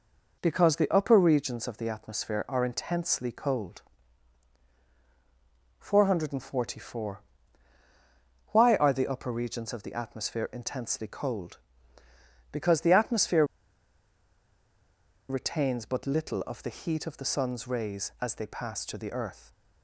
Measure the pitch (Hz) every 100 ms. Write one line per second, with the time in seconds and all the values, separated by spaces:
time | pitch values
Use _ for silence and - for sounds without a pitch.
0 | _ _ _ _ 175 - 170 151 165 196
1 | - 220 175 151 - 120 - 110 113 107
2 | - 107 - 104 - 131 123 123 - 175
3 | 165 - 123 - 143 131 92 - _ _
4 | _ _ _ _ _ _ _ _ _ _
5 | _ _ _ _ _ _ _ _ - 202
6 | 196 175 151 139 - 131 117 110 - 120
7 | 107 98 _ _ _ _ _ _ _ _
8 | _ _ _ _ _ 214 240 226 147 135
9 | 127 131 131 117 120 - 113 113 - -
10 | 117 113 - 117 110 120 - - - -
11 | 107 - 139 110 87 - _ _ _ -
12 | - - - _ _ 151 175 160 170 185
13 | 220 233 - 170 147 _ _ _ _ _
14 | _ _ _ _ _ _ _ _ _ _
15 | _ _ - 131 - 160 139 123 - 127
16 | 139 147 - 104 - 120 120 - - 156
17 | - - 131 - 127 123 123 123 107 101
18 | - _ 123 - 107 - 117 104 - 101
19 | 107 127 107 - - _ _ _